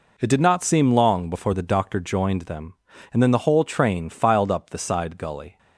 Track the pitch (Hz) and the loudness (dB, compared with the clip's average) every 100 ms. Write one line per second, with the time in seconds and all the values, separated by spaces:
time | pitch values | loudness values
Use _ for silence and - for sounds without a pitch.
0 | _ _ 117 135 175 180 - 165 135 120 | _ _ 0 2 2 2 0 2 4 4
1 | 117 92 85 87 107 95 85 98 95 101 | 4 2 -4 -4 -2 -4 0 -2 -2 -6
2 | 87 95 95 95 - 78 80 _ _ - | -4 -2 0 -2 -6 -12 -12 _ _ -20
3 | - - 123 123 - 151 151 - 127 90 | -4 2 2 2 2 0 0 0 0 -2
4 | 82 - 117 110 98 87 _ - - 90 | -8 0 2 2 2 -2 _ -12 -6 -4
5 | 85 85 80 73 73 _ _ | -4 -8 -12 -12 -14 _ _